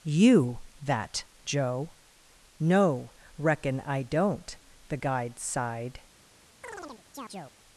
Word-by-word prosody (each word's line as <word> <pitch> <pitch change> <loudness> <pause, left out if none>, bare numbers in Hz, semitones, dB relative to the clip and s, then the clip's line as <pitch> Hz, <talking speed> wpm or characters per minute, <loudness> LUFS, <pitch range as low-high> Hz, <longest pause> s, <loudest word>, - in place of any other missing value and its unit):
"You 160 - +6 0.2
that, - - -2 0.2
Joe." 140 +2 -2 0.7
"No, 165 -8 +3 0.3
reckon 145 -3 0
I 140 -1 -3
don't," 170 +8 -1 0.3
the 150 - -4
guide 125 -4 -3
sighed. 120 +1 -5
140 Hz, 75 wpm, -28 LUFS, 125-160 Hz, 0.7 s, You